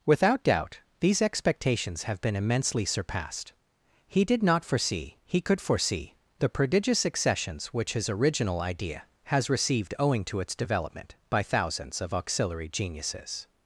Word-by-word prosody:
Without 190 - +5
doubt, - - +2 0.2
these 190 +4 +4
expectations 130 - +1
have 105 -5 -5
been 110 -4 0
immensely 115 +2 +1
surpassed. 85 - -4 0.5
He 195 +2 +3
did 245 0 +2
not 170 -4 +4
foresee, - - -1
he 180 -1 0
could 195 +2 +2
foresee, - - 0 0.2
the - - +2
prodigious 200 - +3
accessions 80 - 0
which 115 -2 -3
his 115 -2 -1
original 110 - +1
idea 90 0 -5 0.2
has 140 -3 +1
received 120 -6 +1
owing 140 -9 +2
to 100 - -4
its 95 - -4
development - - -4
by - - +2
thousands - - -2
of - - -6
auxiliary 80 -2 -2
geniuses. 85 -2 -5
125 Hz, 145 wpm, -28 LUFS, -, 0.5 s, Without